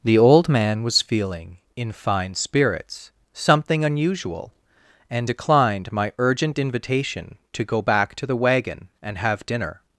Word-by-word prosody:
The 110 -1 +4
old 150 +9 +8
man 110 -6 +1
was 120 0 +4
feeling 90 -6 -5 0.2
in 120 -3 -7
fine 95 -3 -3
spirits, 140 +9 -2 0.2
something 155 +1 +2
unusual, 150 - -3 0.6
and 120 0 -4
declined 120 - +1
my 105 -1 -2
urgent 130 +5 0
invitation 130 0 -4 0.2
to - - -4
go 110 -1 -3
back 100 -1 +1
to 140 - -7
the 130 -2 -2
wagon 125 -7 0
and 105 -2 -9
have 105 -2 -2
dinner. 120 -1 -6
120 Hz, 145 wpm, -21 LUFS, 105-140 Hz, 0.6 s, old